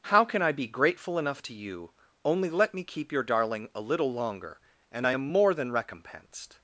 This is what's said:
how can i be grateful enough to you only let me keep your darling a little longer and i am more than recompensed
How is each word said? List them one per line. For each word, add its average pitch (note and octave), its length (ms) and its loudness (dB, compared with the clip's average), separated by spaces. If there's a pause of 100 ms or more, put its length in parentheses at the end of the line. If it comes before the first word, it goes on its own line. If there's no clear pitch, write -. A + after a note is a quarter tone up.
how G#3 220 6
can G#3+ 160 -2
i D#3+ 100 4
be C3+ 160 -4
grateful E3 520 2
enough C#3+ 240 -4
to B2 100 -12
you F#2+ 380 -10 (340)
only F3+ 240 2
let G3 240 2
me F#3 100 -8
keep D3+ 280 -8
your C#3 120 0
darling A2+ 500 0
a G#2+ 80 -6
little C#3 300 0
longer G2+ 480 -6 (320)
and B2 160 -2
i B2+ 60 4
am C3+ 240 -2
more G3 220 4
than C3+ 180 -4
recompensed - 800 -8 (120)